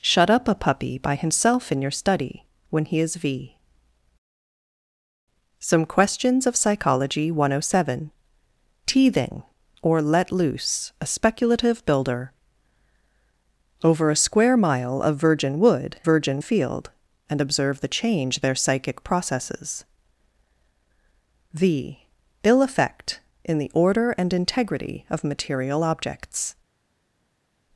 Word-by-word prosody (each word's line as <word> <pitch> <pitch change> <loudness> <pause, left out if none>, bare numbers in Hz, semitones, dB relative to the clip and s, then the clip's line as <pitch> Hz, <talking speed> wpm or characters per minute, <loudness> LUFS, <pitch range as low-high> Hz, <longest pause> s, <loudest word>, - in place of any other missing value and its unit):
Shut 175 +2 +5
up 245 +2 +3
a 215 - +3
puppy 135 -5 -2
by 140 +2 -2
himself 175 - +2
in 135 - -3
your 135 +1 -3
study 145 -2 -2 0.2
when 155 0 -1
he 160 0 -2
is 160 +1 -1
v 135 -6 -6 2.0
SOME 165 -2 +2
QUESTIONS 200 +10 +2
OF 245 -1 +1
PSYCHOLOGY 150 -7 +1
one 145 -4 +1
hundred 140 +3 -2
seven 155 -6 -1 0.8
teething, 265 -3 +2 0.4
or 165 -2 +3
let 165 +4 +1
loose 175 -7 -1
a - - -5
speculative 235 +1 +1
builder 135 -3 -1 1.5
over 160 -1 +4
a 150 - +1
square 220 +11 +5
mile 135 - +1
of 150 -2 +1
virgin 150 -1 +1
wood 235 -2 +3
virgin 150 -3 +1
field; 205 +1 -2 0.4
and 150 0 -2
observe 140 -1 0
the - - -4
change 165 - -1
their 130 -1 0
psychic 135 -1 -1
processes 170 -9 -4 1.7
v 155 -7 -2 0.4
ill 235 +5 +6
effect 270 -1 -1 0.2
in 165 -2 -1
the 145 -3 -4
order 200 +9 +3
and 180 0 -1
integrity 180 - -2
of 160 -1 -5
material 145 0 -3
objects. 160 0 -4
160 Hz, 115 wpm, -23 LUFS, 140-200 Hz, 2.0 s, ill